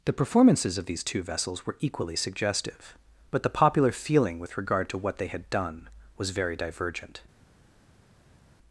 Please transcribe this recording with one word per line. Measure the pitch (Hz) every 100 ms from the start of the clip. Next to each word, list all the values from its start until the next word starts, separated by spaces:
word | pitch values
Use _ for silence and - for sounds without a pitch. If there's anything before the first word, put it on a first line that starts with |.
The | -
performances | - 139 233 254 160 98 90
of | 90
these | 82
two | - 101
vessels | 87 80 - 90 -
were | -
equally | 147 - 85
suggestive, | 82 - 95 104 101 - - - - _ _ -
but | 135
the | 127
popular | - 151 156 131
feeling | - - 151 104 85
with | 87 -
regard | 98 98 92
to | 95
what | 98 -
they | 90
had | 87 -
done | 104 87 80 - - - -
was | 95
very | 92 87
divergent. | 82 85 82 87 85 - - - _ _ _ _ _ _ _ _ _ _ _ _ _ _